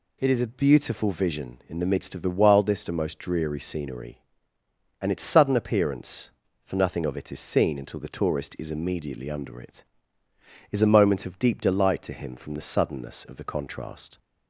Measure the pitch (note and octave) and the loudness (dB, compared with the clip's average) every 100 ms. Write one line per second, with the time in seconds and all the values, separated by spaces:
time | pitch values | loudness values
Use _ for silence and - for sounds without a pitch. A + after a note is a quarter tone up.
0 | _ _ C3+ B2 A#2 - C#3 D3 - A2 | _ _ 0 2 -2 2 6 6 4 0
1 | G#2 E2+ F#2 D2 B1+ B1 - E2 F2+ F#2+ | -2 2 0 0 -8 -12 -8 -2 0 0
2 | - F#2 F2+ F2+ G#2 G2+ G2+ G2+ - E2 | -2 -4 -4 4 6 6 4 -2 -2 -4
3 | D#2 - - F2 D#2 D2 - D#2+ C#2+ B1 | -4 -6 -4 -2 0 -2 -4 -4 -6 -8
4 | A#1 - _ _ _ _ _ _ _ _ | -12 -16 _ _ _ _ _ _ _ _
5 | G2 F#2+ - E3 C3+ B2+ - G#2+ D#2+ C2 | -4 0 4 6 6 2 0 0 0 -2
6 | - - - _ _ _ _ F#2+ F#2 - | -6 -6 -8 _ _ _ _ 0 0 2
7 | D#2 C2+ - C#2 - C3+ F#2 C#2+ C#2 D#2 | -2 -4 -8 -4 0 2 2 0 -8 -10
8 | C#2+ - F#2+ C#2+ - - D#2 D2+ F2 F2+ | -10 -2 0 0 -4 -8 -6 -4 -2 -4
9 | D2 A#1 C2+ D2 C#2 A#1+ A1+ - _ _ | -6 -8 -6 -6 -8 -12 -16 -20 _ _
10 | _ _ _ _ _ - - G2+ G#2 G#2+ | _ _ _ _ _ -20 -8 2 6 8
11 | G2+ G2 F#2+ F2+ B2 - G2+ F#2+ F#2+ E2+ | 6 2 -2 0 0 2 0 2 2 0
12 | - C#2+ C#2 B1 D2 D2 - - E2+ C#2 | -6 -8 -10 -10 -8 -6 0 0 0 -2
13 | A#1 - - C2 D2 D2 C#2+ - A1 G#1 | -8 -8 -8 -10 -6 -6 -6 -10 -10 -12
14 | - - _ _ | -16 -18 _ _